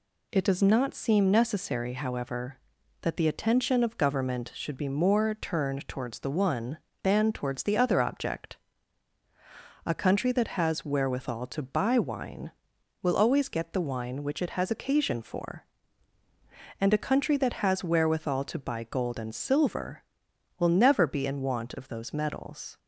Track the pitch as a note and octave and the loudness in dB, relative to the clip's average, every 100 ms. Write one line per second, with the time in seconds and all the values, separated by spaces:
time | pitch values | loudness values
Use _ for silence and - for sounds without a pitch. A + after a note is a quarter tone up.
0 | _ _ _ G3 F#3+ F#3 G3 A3 C4+ - | _ _ _ 2 2 4 6 6 2 -2
1 | - G#3+ F#3+ G#3 A#3 F#3+ - A#2+ A#2+ B2+ | 2 4 6 4 4 -2 -2 -4 -2 -4
2 | C#3 B2 A#2+ B2 B2 - _ _ _ _ | -4 -4 -4 -4 -6 -10 _ _ _ _
3 | E3 D#3+ D#3 - A3 B3 - B3 A#3 - | -2 2 0 2 2 2 2 2 2 2
4 | C#3+ C#3 B2+ B2 A#2 - - C3+ C#3+ C#3 | 0 2 -2 -2 -6 -8 -10 -4 -4 0
5 | F3+ G#3 G#3+ G#3+ - E3 C#3 C3+ - - | 2 2 0 -4 -4 -2 -2 -4 -6 -6
6 | B2 - C#3 D3+ G3 C3 A#2+ D#3 _ _ | -6 -6 -4 0 0 0 -4 -8 _ _
7 | F#3+ G#3 G#3+ - C3+ C3+ - G#3+ B3 E3 | 2 2 2 0 -4 -2 -2 0 2 2
8 | B2 - - - - - _ _ _ _ | 0 -2 -6 -6 -10 -20 _ _ _ _
9 | _ _ _ _ - - - - - D#3+ | _ _ _ _ -20 -20 -20 -10 -4 0
10 | A3 G#3 B3+ B3 A3+ - D#3+ D#3 D3 C#3 | 2 2 2 0 -2 0 -2 -2 -2 0
11 | C3+ B2+ - A#2 B2+ - C3 D3+ G3+ B3+ | 0 -2 -4 -6 -6 -6 -4 -2 2 2
12 | C3+ G#2 - - D3 _ _ _ _ _ | 0 -4 -8 -8 -12 _ _ _ _ _
13 | F3+ - A3+ C#4+ C4+ E3 E3 F#3 D#3 B2+ | 0 2 4 2 0 -4 -2 -4 -2 -2
14 | B2 C3+ C#3+ D3 F3 - F#3 G#3+ - D4 | -4 -4 -4 -4 -4 -2 -2 -2 0 0
15 | - A#2 - - - - _ _ _ _ | 0 -4 -4 -10 -8 -12 _ _ _ _
16 | _ _ _ _ _ - - - G3 G#3 | _ _ _ _ _ -20 -20 0 2 2
17 | - C4+ - C#4+ B3 - G3 F#3 E3+ E3 | 2 0 2 2 0 0 0 0 2 2
18 | D#3+ D#3+ D#3 C3+ C#3 D3 - A#2 A2+ C3 | 2 2 0 -2 -2 -6 -6 -6 -4 -2
19 | B2 A#2+ A2 - - C#4 C#4+ - C2 - | -2 -4 -6 -8 0 2 2 0 -8 -12
20 | _ _ _ _ _ _ F3 F3 B3 C4+ | _ _ _ _ _ _ 2 6 6 6
21 | D3+ C#3+ C3 C#3 C3+ A#2+ A#2 - - A2+ | 2 2 -2 -2 -2 -2 -4 -10 -8 -8
22 | A#2 D3+ D3+ - - C#3+ - - | -4 -2 -2 -4 -10 -14 -16 -18